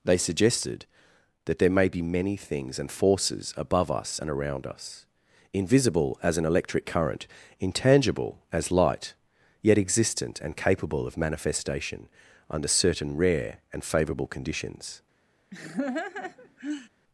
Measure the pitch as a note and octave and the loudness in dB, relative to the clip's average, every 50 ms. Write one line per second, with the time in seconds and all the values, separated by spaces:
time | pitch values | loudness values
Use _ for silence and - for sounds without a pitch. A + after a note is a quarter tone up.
0 | _ - F2+ F2+ - - E2+ - G2+ A#2 - - - C2+ A1 G1+ - _ _ _ | _ 4 2 2 2 -2 2 4 4 4 4 2 -4 -6 -8 -10 -12 _ _ _
1 | _ _ _ _ _ _ _ _ _ - D#2+ - G2 F2+ F#2 G2 F#2+ F#2+ - F2+ | _ _ _ _ _ _ _ _ _ -4 0 2 2 4 6 4 4 2 0 -2
2 | E2+ E2+ F2 F2+ F#2 G2 G2+ G2 - - D#2 C#2+ C2+ C2 C2+ D2 C#2 C#2 - - | -4 -2 -2 -2 -2 -2 -4 -6 -6 -6 -6 -6 -6 -6 -8 -8 -8 -8 -4 2
3 | G2+ F#2+ G2 F#2 - - A#1 G1+ G1+ - - C#2+ C#2+ - F#2+ F2+ F2+ - C2+ G#1 | 4 4 4 4 2 -4 -4 -6 -10 -10 -8 -10 -4 0 2 0 2 0 -2 -4
4 | - - - - C#2+ D#2 C#2+ C2+ C#2+ D2 C#2 C2+ C2 - - - - - - - | -4 -8 -10 -6 -6 -4 -4 -2 -4 -4 -6 -6 -8 -10 -12 -12 -16 -18 -18 -18
5 | _ _ _ _ _ _ _ _ _ _ - G2 G2 E2+ A#2+ C#3 B2+ A#2 D#2+ E2+ | _ _ _ _ _ _ _ _ _ _ -4 -4 2 4 4 6 6 4 2 2
6 | D2 C2 A1+ - - F2 D#2+ E2+ E2 D#2+ E2+ - - - - D#2+ - - - F2 | 0 0 -2 -2 -2 0 0 2 0 2 2 2 0 0 -4 -4 -4 0 0 0
7 | E2 C#2 G#1 - - _ - - - - _ _ G2 F#2 F2+ - - C3 C3+ C#3+ | 0 0 -2 -6 -12 _ -18 -20 -20 -20 _ _ -4 -4 -4 2 6 6 6 8
8 | B2+ G2+ C#2+ C2+ B1 G#1 - - _ _ - E2 D#2+ - F2 F2+ F2 C#2+ A1 - | 6 4 0 0 -4 -6 -6 -12 _ _ -4 -4 -2 2 4 6 6 6 2 -2
9 | - - - _ _ _ _ _ _ _ _ _ - G#2+ G#2+ G#2 G2 F2+ - A2+ | -8 -16 -16 _ _ _ _ _ _ _ _ _ 4 6 6 6 4 2 2 2
10 | A2+ - - - - A#1 - - - D2+ D2+ - - F#2 F#2+ - - D2+ D#2 C#2 | 2 2 0 -4 -6 -6 -8 -8 -8 -8 -8 0 2 2 2 2 0 -4 -2 -4
11 | B1+ B1 - E2 E2 D#2 D2+ - - D2+ D2 - - - C#2+ C#2+ - - - - | -4 -4 -2 -2 -2 -2 -2 -2 -2 -4 -4 -2 -4 -4 -4 -4 -6 -8 -10 -12
12 | - - _ _ _ - - _ _ _ - D#2 D2 D2 - - - F2+ D#2+ - | -16 -20 _ _ _ -20 -20 _ _ _ -6 -4 -2 0 0 4 4 4 2 2
13 | D2+ C#2+ C#2+ D2 F2+ F#2 E2+ D2 A#1 G#1+ - - _ _ - D2 - - - D#2+ | -4 -4 0 2 2 4 4 2 -2 -6 -8 -12 _ _ -12 -10 -6 0 0 0
14 | D#2 D2 C2+ C2 C2+ - - C#2 C2 D2+ D2+ - - - G1+ - - - - - | 2 0 -2 -4 -6 -6 -6 -8 -6 -6 -6 -6 -8 -10 -12 -12 -16 -16 -16 -18
15 | _ _ _ _ _ _ _ _ _ _ - - - D#3+ D#3+ G3 C#4+ C#4 B3 D#4 | _ _ _ _ _ _ _ _ _ _ -18 -16 -16 -8 -6 -6 -4 -4 -4 -6
16 | F#4 G4+ F4 G4+ F#4 F4+ - - B4+ _ _ _ B3 C#4+ D4+ C#4 A#3+ G#3+ _ _ | -8 -10 -12 -12 -12 -12 -16 -18 -20 _ _ _ -10 -8 -8 -10 -10 -20 _ _
17 | _ _ | _ _